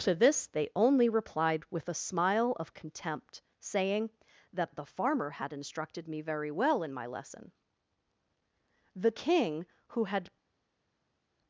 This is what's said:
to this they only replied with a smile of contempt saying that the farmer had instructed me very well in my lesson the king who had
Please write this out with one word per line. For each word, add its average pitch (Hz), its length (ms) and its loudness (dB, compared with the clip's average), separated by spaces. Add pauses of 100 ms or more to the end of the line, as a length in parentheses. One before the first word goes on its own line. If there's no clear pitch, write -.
to 180 140 2
this 240 320 4
they 151 280 -2
only 240 340 6
replied 160 600 0
with 165 180 -6
a 151 60 -6
smile 202 640 0
of - 140 -8
contempt - 720 -8 (160)
saying 208 500 0 (420)
that 175 240 -4
the 147 120 -8
farmer 220 420 0
had 143 240 -6
instructed 156 540 -8
me 156 140 -6
very 151 280 -4
well 226 320 2
in 156 100 -4
my 127 140 -6
lesson 123 460 -10 (1500)
the 208 140 4
king 220 560 2 (220)
who 226 160 0
had 190 260 -4 (1200)